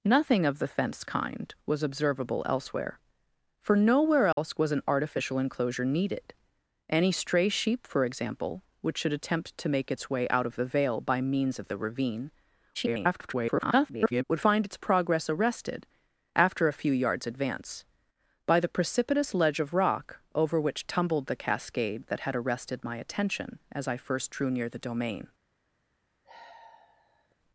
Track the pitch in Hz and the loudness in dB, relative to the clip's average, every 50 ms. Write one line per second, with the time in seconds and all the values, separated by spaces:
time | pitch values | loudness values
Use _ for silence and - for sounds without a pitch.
0 | _ 202 233 285 320 - 254 196 170 143 143 147 143 139 - - 131 - - - | _ 6 4 4 4 4 2 4 4 2 2 0 -4 -2 0 0 0 0 -4 -8
1 | - - - - - - - - - - - _ _ - 151 143 151 139 135 139 | -10 -4 -4 -2 -2 -2 -6 -8 -10 -10 -12 _ _ -4 -2 0 -2 -4 -2 0
2 | 151 143 139 135 127 120 113 104 - - 131 131 - - - - - - - _ | 0 0 0 0 -2 -2 -2 -2 0 0 0 -2 -2 -4 -6 -4 -4 -6 -8 _
3 | _ _ _ _ _ _ _ _ _ _ _ _ _ - 208 202 208 220 240 277 | _ _ _ _ _ _ _ _ _ _ _ _ _ 2 4 6 6 6 6 6
4 | 311 320 302 285 226 180 156 - 160 - - - 156 147 147 139 - - 143 139 | 4 4 4 4 4 4 2 2 -2 -4 0 0 0 2 2 0 0 0 0 0
5 | 147 147 - 135 - - 131 131 131 131 - - 123 123 123 - 123 131 143 165 | 0 -2 -2 -4 -4 -2 -2 -2 -2 -2 -2 -2 -2 -2 0 0 0 0 2 0
6 | 196 185 104 - _ - - _ _ _ _ _ _ _ _ _ _ - 156 160 | 0 -2 -4 -6 _ -16 -20 _ _ _ _ _ _ _ _ _ _ 0 2 4
7 | 180 190 180 - - - - 175 180 208 - - - 220 233 247 - - - 143 | 4 4 2 0 -2 2 2 2 2 2 0 0 0 0 -2 -2 -6 -4 0 0
8 | 131 120 127 - 123 110 - - - 90 165 190 _ _ _ _ - 160 160 - | 0 0 -2 -4 -6 -6 -4 -4 -4 -4 -4 -6 _ _ _ _ -4 -4 -4 -2
9 | - 156 147 147 - - 175 165 175 - _ - - 156 143 135 135 - 131 - | -2 -2 -2 -2 -2 -2 -2 -2 -2 -8 _ -6 -2 0 0 0 0 -2 -6 -6
10 | - - 139 127 123 - - 123 123 123 - - 127 127 - 143 143 131 113 120 | -4 -4 -2 -2 0 2 2 2 0 0 -2 -2 -4 0 2 2 2 2 0 -2
11 | 135 - 127 127 131 135 139 135 135 131 127 - - _ 110 98 113 110 113 131 | 0 0 0 0 0 0 0 0 0 0 -2 -4 -6 _ -6 -4 -4 -4 -2 -2
12 | 135 123 107 113 131 156 _ _ _ _ _ _ _ _ _ - - - 117 110 | -2 -2 -2 -4 -8 -10 _ _ _ _ _ _ _ _ _ -4 -2 -2 -2 2
13 | - 180 180 - - - - 123 117 117 - 156 - - - 262 294 - 139 117 | 0 0 0 0 -10 -6 -4 -2 -2 0 0 0 0 2 2 2 2 2 0 0
14 | 214 - 240 247 262 - 165 160 - 214 208 214 202 196 - - - - 196 185 | 0 2 2 0 2 0 -2 2 4 4 4 4 0 -2 -8 -8 0 2 2 4
15 | 175 175 165 160 - - 156 160 214 240 233 - - - - - - _ _ _ | 4 2 0 0 0 -2 -2 0 0 0 -2 -2 -8 -8 -8 -8 -12 _ _ _
16 | _ _ _ _ _ _ _ - 175 185 - - 165 151 143 - - 147 135 127 | _ _ _ _ _ _ _ 4 4 4 4 2 2 2 2 2 2 2 2 4
17 | 127 113 90 - - 120 120 131 139 131 95 - - - - - - _ _ _ | 2 0 0 -2 -4 -8 -4 -4 -4 -4 -4 -6 -8 -14 -14 -16 -16 _ _ _
18 | _ _ _ _ _ _ _ _ _ - 165 175 165 170 - - 170 - - - | _ _ _ _ _ _ _ _ _ 4 4 4 4 0 0 -2 -2 0 0 -2
19 | 240 - 285 285 285 - - 180 165 156 147 - 151 143 165 180 190 151 107 110 | 0 2 2 0 0 0 2 2 2 2 4 0 -2 0 2 2 2 2 0 0
20 | - - - - _ _ _ 151 160 151 170 160 147 147 - - - - - 180 | -4 -14 -20 -20 _ _ _ 0 0 2 2 0 0 0 -2 -4 -10 -4 -2 0
21 | 175 165 160 151 131 - 131 - - - 107 104 - - - 127 117 107 107 117 | 0 2 0 -2 0 -2 -6 -4 -2 -2 -2 -2 -4 -6 -4 -2 -2 -2 -4 -6
22 | 139 _ 107 - - 139 131 123 120 131 120 120 - - 131 123 - 117 117 117 | -6 _ -6 -4 -4 -4 -4 -2 -2 -2 -4 -4 -4 -10 -8 -8 -6 -8 -8 -8
23 | - - - - 202 196 - - - - - - _ _ - 147 135 135 123 127 | -10 -6 -4 -2 -2 -2 -2 -4 -8 -10 -12 -16 _ _ -10 -6 -4 -4 -6 -6
24 | - - 131 131 - - - - 139 131 127 123 117 117 - 117 - 123 120 117 | -4 -4 -4 -4 -4 -6 -4 -2 -2 0 0 -2 -2 -4 -6 -8 -8 -4 -4 -2
25 | 120 117 104 76 - - _ _ _ _ _ _ _ _ _ _ _ _ _ _ | -2 -2 -4 -6 -10 -14 _ _ _ _ _ _ _ _ _ _ _ _ _ _
26 | _ _ _ _ _ - - - - - - - - - - _ _ _ _ _ | _ _ _ _ _ -20 -20 -20 -20 -20 -20 -20 -20 -20 -20 _ _ _ _ _
27 | _ _ _ _ _ _ _ _ _ _ | _ _ _ _ _ _ _ _ _ _